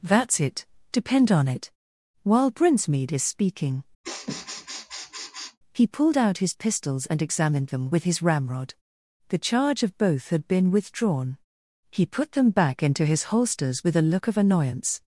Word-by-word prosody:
That's 215 +6 +3
it, 140 -4 -3 0.3
depend 250 -1 +3
on 150 -8 +4
it." 130 -1 -6 0.5
While 245 +6 +4
Brinsmead 215 - +2
is 140 -3 -1
speaking, 150 -9 -2 1.9
he 240 - +5
pulled 295 +7 +1
out 210 -9 +2
his 185 -3 -1
pistols 145 -11 -3
and 155 +1 -3
examined 150 -3 0
them 130 -1 -5
with 170 0 0
his 175 -1 0
ramrod. 130 -6 -1 0.6
The 185 - 0
charge 260 - 0
of 200 -4 -2
both 170 - 0
had 165 -2 -2
been 185 -1 +2
withdrawn. 180 - -1 0.5
He 185 - +1
put 285 - -5
them 265 -4 +4
back 175 -10 +1
into 145 +1 +2
his 155 0 +1
holsters 165 - -1
with 175 -1 +1
a 165 - +5
look 165 +6 0
of 225 -2 -1
annoyance. 170 - +1
175 Hz, 155 wpm, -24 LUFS, 140-220 Hz, 1.9 s, he